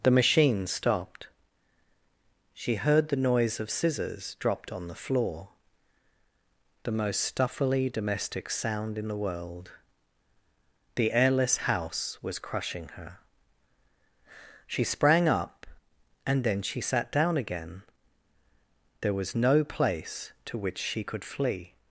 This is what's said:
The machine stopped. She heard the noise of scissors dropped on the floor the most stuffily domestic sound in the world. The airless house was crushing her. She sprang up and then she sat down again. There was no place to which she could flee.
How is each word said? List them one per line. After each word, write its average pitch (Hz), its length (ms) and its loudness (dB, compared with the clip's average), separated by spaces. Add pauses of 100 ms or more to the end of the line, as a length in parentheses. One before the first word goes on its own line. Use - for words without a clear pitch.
The 127 80 8
machine 127 540 4
stopped. - 600 -2 (1300)
She - 180 -4
heard 147 360 4
the 131 180 2
noise 120 320 4
of 107 100 -4
scissors 95 680 -2
dropped - 320 -2
on 90 160 -8
the 85 80 -10
floor 98 540 -2 (1300)
the 113 80 -4
most 107 300 0
stuffily 131 720 0
domestic 104 580 -4
sound 107 480 -4
in 107 100 -4
the 107 100 -4
world. 87 520 -6 (1300)
The 110 160 2
airless 131 460 4 (100)
house 87 560 -2
was 98 160 -6
crushing - 560 -6
her. 92 240 -14 (1500)
She - 180 -2
sprang 160 460 4
up - 380 0 (580)
and 139 180 2
then 101 200 0
she - 180 -6
sat - 300 -2
down 160 260 2
again. 90 460 -6 (1200)
There 104 120 2
was 98 220 -2
no 131 280 4
place - 680 -4 (120)
to - 120 -8
which 98 220 -4
she - 240 -4
could 104 200 -6
flee. 104 520 -4 (140)